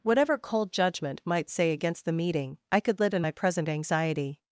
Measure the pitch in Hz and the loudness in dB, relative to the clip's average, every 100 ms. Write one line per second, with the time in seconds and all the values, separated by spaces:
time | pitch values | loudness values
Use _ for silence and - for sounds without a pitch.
0 | 220 233 294 277 - 220 208 - 185 - | 4 4 4 0 0 -2 -2 0 0 0
1 | 147 131 - 170 147 - 170 151 170 170 | -6 -6 -2 -2 -2 0 0 2 -2 -2
2 | - 165 175 160 135 147 _ 196 - 202 | -2 -2 0 -2 -4 -12 _ 0 2 2
3 | 208 196 160 - 190 175 156 151 151 160 | 2 2 -2 0 -2 0 -2 -4 -2 0
4 | 160 147 139 143 _ | 0 -2 -4 -8 _